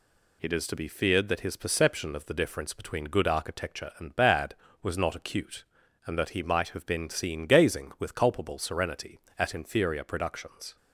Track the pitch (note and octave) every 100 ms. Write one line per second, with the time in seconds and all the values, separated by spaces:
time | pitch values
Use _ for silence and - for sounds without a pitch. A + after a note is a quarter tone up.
0 | _ _ _ _ D#2+ E2 - E2 D#2+ -
1 | G2+ F#2 G2+ F2 F#2+ - - - D#3 -
2 | D#2+ D2 - D#2 D#2+ - D2+ - - D#2+
3 | D2+ G2 E2+ D#2+ - - - - D2 -
4 | D#2+ - B2 D#2 C#2+ - - _ G2+ F2
5 | E2+ E2 - G#2 - - _ _ _ _
6 | - E2 D#2+ F#2+ E2 E2+ E2+ F2+ - E2+
7 | E2 - F2+ D#2+ D#2+ C#3+ D3 D2 C#2 -
8 | E2 - B2 - D#2+ C#2+ - E2 F2+ D2
9 | - - _ - F2+ E2+ D#2 A2+ F2+ D2+
10 | - E2 E2 - - - - - _